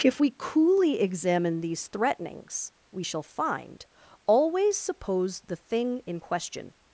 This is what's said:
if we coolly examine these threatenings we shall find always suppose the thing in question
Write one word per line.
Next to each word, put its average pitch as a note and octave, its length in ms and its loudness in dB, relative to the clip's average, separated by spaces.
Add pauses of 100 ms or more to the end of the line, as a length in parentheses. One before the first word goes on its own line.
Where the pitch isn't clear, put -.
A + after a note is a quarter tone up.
if C4 180 4
we C#4+ 180 4
coolly E4 640 4
examine F3 600 0
these E3 260 -6
threatenings - 840 -6 (200)
we F#3+ 120 -8
shall D#3+ 220 -6
find C#3+ 640 -6 (420)
always E4 500 4
suppose F#3 720 -4
the E3+ 100 -8
thing B3 500 -2
in E3+ 140 -6
question - 560 -8 (180)